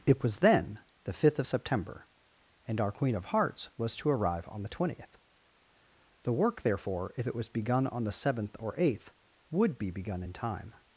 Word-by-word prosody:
It 135 -1 +5
was 115 -5 +1
then 105 +1 +5 0.2
the - - -5
fifth 150 -1 +5
of 140 - +1
September, - - -1 0.6
and 110 0 -3
our 100 -2 +1
Queen 130 +2 0
of 90 -3 -5
Hearts - - +1
was 115 -1 -1
to 150 - 0
arrive 85 - +1
on 105 -2 -9
the 100 - -7
twentieth. - - -4 1.1
The 120 - +1
work, 220 - +2
therefore, 95 -2 -1
if 125 - -3
it 120 - -3
was 115 -1 -5
begun 125 +4 +1
on 120 -2 -4
the 105 - -1
seventh 110 -3 0
or 110 -2 -5
eighth, 155 - +1 0.4
would 185 - +3
be 100 -5 -4
begun 90 0 -6
in 90 0 -9
time. 110 +1 -6
115 Hz, 190 wpm, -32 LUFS, 100-135 Hz, 1.1 s, It